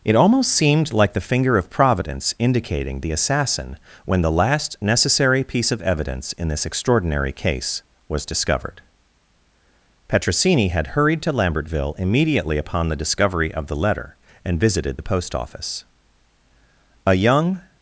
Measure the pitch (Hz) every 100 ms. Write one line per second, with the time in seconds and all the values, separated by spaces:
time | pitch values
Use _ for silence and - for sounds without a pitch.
0 | - 110 180 262 254 - 151 147 156 110
1 | 104 104 - 127 131 110 - - 135 95
2 | 78 67 - - 117 120 - 76 67 67
3 | 80 78 - 143 135 - 64 69 - -
4 | - 92 82 80 104 151 - - 104 117
5 | 139 - 135 131 131 123 117 113 90 80
6 | 76 65 - - 82 73 78 - - 120
7 | 87 73 69 - 98 65 - - _ _
8 | _ 76 - 78 - 67 - - _ _
9 | _ _ _ _ _ _ _ _ _ _
10 | - 101 - 90 185 160 98 85 76 147
11 | 147 160 165 131 92 76 80 80 69 76
12 | 92 120 160 131 76 76 - 87 82 76
13 | 78 - - 90 80 80 71 73 101 95
14 | - _ _ - 92 87 110 92 71 67
15 | - 95 - 65 58 - - - _ _
16 | _ _ _ _ _ _ _ _ _ _
17 | - 95 107 139 170 190 - _